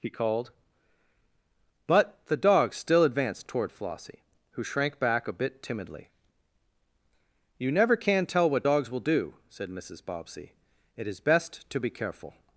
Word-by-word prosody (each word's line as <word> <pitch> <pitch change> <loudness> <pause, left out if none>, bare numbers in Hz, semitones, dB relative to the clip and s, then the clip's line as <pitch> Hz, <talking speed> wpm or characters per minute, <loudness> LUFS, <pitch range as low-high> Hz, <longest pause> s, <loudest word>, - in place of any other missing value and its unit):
he 120 - -5
called. 115 +1 -2 1.4
But - - +4
the 155 - 0
dog 200 +3 +5
still 165 +1 +4
advanced 140 - 0
toward - - -3
Flossie, - - -11 0.3
who - - -7
shrank 140 +1 -2
back 120 -2 +1
a - - -4
bit 135 +1 -5
timidly. 110 -8 -9 1.5
"You 130 +1 -2
never 225 - +5
can 200 -4 +2
tell 175 -2 +3
what 140 - 0
dogs 140 -3 +2
will 125 - -4
do," 160 +4 0 0.2
said 100 -2 -9
Missus 90 -1 -12
Bobbsey. - - -11 0.4
"It 115 -2 -8
is 95 -3 -7
best 165 +5 +1
to 140 - -2
be 120 -1 -2
careful." - - -9
140 Hz, 155 wpm, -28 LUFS, 115-165 Hz, 1.5 s, dog